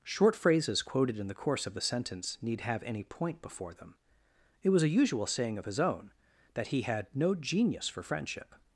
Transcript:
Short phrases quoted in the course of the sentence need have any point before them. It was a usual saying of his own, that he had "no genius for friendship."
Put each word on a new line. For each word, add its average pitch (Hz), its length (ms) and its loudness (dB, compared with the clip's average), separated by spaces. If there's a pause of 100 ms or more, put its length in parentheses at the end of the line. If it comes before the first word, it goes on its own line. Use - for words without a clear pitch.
Short 214 320 4
phrases 160 460 2
quoted 127 380 0
in 101 80 -4
the 98 60 -6
course - 340 -2
of 98 60 -8
the 104 80 -6
sentence - 600 -4
need 113 200 -2
have 117 220 -4
any 107 200 -6
point 165 380 -6
before - 320 -10
them. - 220 -20 (680)
It 190 60 4
was 185 140 6
a 156 60 4
usual 156 380 4
saying 113 300 -2
of 95 80 -8
his 104 140 -4
own, 151 320 0 (420)
that 117 140 -4
he 135 140 0
had 107 320 -2
"no 165 220 2
genius 170 520 0
for - 160 -6
friendship." - 520 -6 (200)